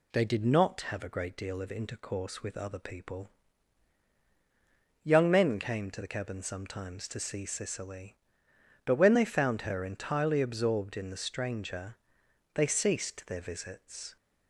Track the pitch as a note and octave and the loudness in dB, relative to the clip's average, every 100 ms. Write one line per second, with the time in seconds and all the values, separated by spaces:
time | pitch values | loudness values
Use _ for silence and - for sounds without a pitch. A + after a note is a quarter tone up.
0 | _ A#2+ A2 A2+ A2+ D3 F#3 - - G2+ | _ 0 2 2 6 6 6 2 -8 -8
1 | F2 F#2+ F2+ - F#2+ F#2 F#2+ G#2 A2 G#2+ | -6 -4 -6 -6 -6 -6 -6 -6 -8 -10
2 | - G2 F#2 - G#2+ G#2 G2+ G2 - F2+ | -6 -4 -4 -8 -8 -6 -8 -8 -10 -12
3 | - F#2 G2 _ _ _ _ _ _ _ | -10 -10 -10 _ _ _ _ _ _ _
4 | _ _ _ _ _ _ _ _ _ _ | _ _ _ _ _ _ _ _ _ _
5 | D#3 D#3 E3+ F#3 F3 G#2 - A2+ G2 - | 6 8 8 8 6 2 -2 -4 -4 -8
6 | G2+ G#2+ G2 F#2+ - G2 G2 G#2+ F#2+ F#2 | -8 -6 -6 -8 -8 -8 -8 -8 -10 -10
7 | - A2 - G2+ G2 - G#2 - F#2+ F#2+ | -10 -8 -8 -8 -8 -8 -8 -8 -10 -12
8 | G2 _ _ _ _ _ _ _ - B2+ | -16 _ _ _ _ _ _ _ 0 6
9 | G3 A#3+ A3 - C3+ A2 A2 F#2+ F#2 G2 | 8 8 4 2 2 0 -2 -4 -4 -6
10 | - D3 D#3 D3 B2+ A2+ A#2 A2 G2 G2+ | -2 0 2 2 0 0 2 2 -2 -6
11 | F#2+ F#2+ - - B2+ A2+ G2 F2+ F#2+ - | -8 -6 -6 -4 -4 -4 -6 -8 -10 -16
12 | _ _ _ _ _ - D3+ - G#3+ D#3+ | _ _ _ _ _ 0 2 2 0 0
13 | - - - F2+ E2+ E2+ F2+ F#2+ _ - | -4 -10 -8 -8 -6 -8 -10 -14 _ -16
14 | - _ _ _ | -16 _ _ _